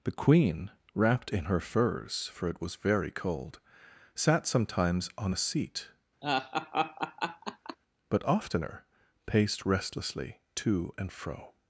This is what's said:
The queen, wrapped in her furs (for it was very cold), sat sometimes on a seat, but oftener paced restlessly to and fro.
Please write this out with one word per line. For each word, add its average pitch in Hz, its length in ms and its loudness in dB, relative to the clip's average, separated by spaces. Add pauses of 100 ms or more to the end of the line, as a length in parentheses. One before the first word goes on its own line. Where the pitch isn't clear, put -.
The - 80 2
queen, 104 600 4 (240)
wrapped 113 340 4
in 87 160 -2
her 92 140 2
furs 87 640 -2
(for - 240 -4
it 82 100 -6
was 85 140 -8
very 98 380 0
cold), 76 480 -6 (560)
sat - 320 2
sometimes 90 680 0
on 98 160 -2
a 90 60 -2
seat, - 540 -4 (2250)
but - 160 0
oftener - 600 -2 (420)
paced - 380 2
restlessly - 760 -2 (160)
to 92 420 0
and 95 140 -6
fro. - 400 -10 (160)